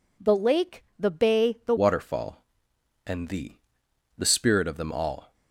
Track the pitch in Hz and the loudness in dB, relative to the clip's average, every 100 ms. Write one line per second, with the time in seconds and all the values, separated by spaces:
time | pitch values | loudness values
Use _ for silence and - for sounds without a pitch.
0 | _ _ 202 202 220 311 359 - _ - | _ _ 2 2 4 2 -2 -10 _ -4
1 | 202 156 220 220 233 233 - 240 101 92 | -4 0 2 2 0 -2 -2 2 2 2
2 | - - - - _ _ _ _ _ _ | -4 -8 -8 -14 _ _ _ _ _ _
3 | - 90 85 95 - - _ _ _ _ | -8 -8 -6 -8 -8 -16 _ _ _ _
4 | _ - - - 120 104 85 78 80 80 | _ -6 -2 0 2 0 0 -6 -8 -4
5 | 80 67 - _ _ | -4 -6 -16 _ _